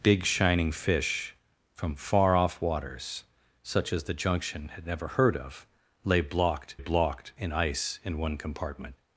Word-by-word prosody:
Big 100 Hz, -4 st, +6 dB
shining 90 Hz, -5 st, +4 dB
fish 75 Hz, -, 0 dB, 0.4 s
from 85 Hz, -4 st, -4 dB
far 95 Hz, +6 st, +4 dB
off 90 Hz, 0 st, +3 dB
waters, 75 Hz, -6 st, -4 dB, 0.4 s
such -, -, -1 dB
as -, -, -2 dB
the -, -, -3 dB
Junction 85 Hz, -4 st, -2 dB
had 85 Hz, -2 st, -14 dB
never 85 Hz, -2 st, -5 dB
heard -, -, +4 dB
of, -, -, -13 dB, 0.4 s
lay 90 Hz, -2 st, +4 dB
blocked 85 Hz, +3 st, -1 dB
blocked 85 Hz, 0 st, -1 dB
in 85 Hz, -, -4 dB
ice 80 Hz, -2 st, 0 dB
in 80 Hz, -, -5 dB
one 80 Hz, -1 st, -2 dB
compartment. 75 Hz, 0 st, -8 dB
85 Hz, 150 wpm, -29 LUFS, 75-90 Hz, 0.4 s, Big